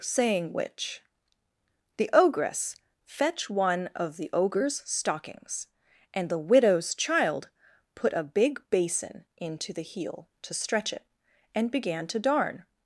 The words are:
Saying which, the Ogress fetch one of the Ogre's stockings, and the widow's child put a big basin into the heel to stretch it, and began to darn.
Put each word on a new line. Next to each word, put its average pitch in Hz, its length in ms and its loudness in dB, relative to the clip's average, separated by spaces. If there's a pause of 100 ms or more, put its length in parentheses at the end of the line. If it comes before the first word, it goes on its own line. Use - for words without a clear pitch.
Saying 196 500 0
which, - 500 -6 (960)
the - 140 0
Ogress - 640 4 (300)
fetch - 440 -4
one 185 460 2
of 160 220 -4
the 156 160 -6
Ogre's 196 520 2
stockings, - 840 -4 (460)
and 180 160 -2
the 170 100 0
widow's 185 560 4
child 277 540 0 (440)
put - 200 0
a 165 100 -2
big 226 460 2
basin - 560 0 (120)
into 160 360 -8
the 165 100 -8
heel - 440 -8 (140)
to - 120 -10
stretch - 380 -2
it, - 140 -10 (480)
and 226 160 0
began 175 380 -2
to 226 120 -4
darn. 240 460 0 (200)